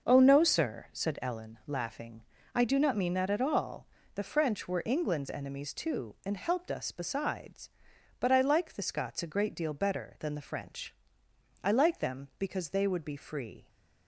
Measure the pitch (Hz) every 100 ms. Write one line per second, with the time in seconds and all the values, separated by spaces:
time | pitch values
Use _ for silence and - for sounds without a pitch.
0 | - 254 262 285 339 - 123 107 - -
1 | 165 143 127 113 110 113 - 139 117 -
2 | 117 113 - _ - - 233 277 294 -
3 | 180 180 190 208 269 269 117 117 - _
4 | - - 202 294 285 214 - 180 - 285
5 | 285 156 139 - 139 139 143 - 320 262
6 | 113 - 190 202 - 359 - 131 - -
7 | 175 277 294 107 - - - _ - -
8 | _ _ 254 262 269 311 349 - - -
9 | 120 - 160 196 214 185 160 147 196 151
10 | 110 - 156 147 - 135 87 - - _
11 | _ _ _ _ _ _ - 226 320 -
12 | 131 131 139 _ 196 190 170 196 196 180
13 | 151 143 - 151 117 - - _ _ _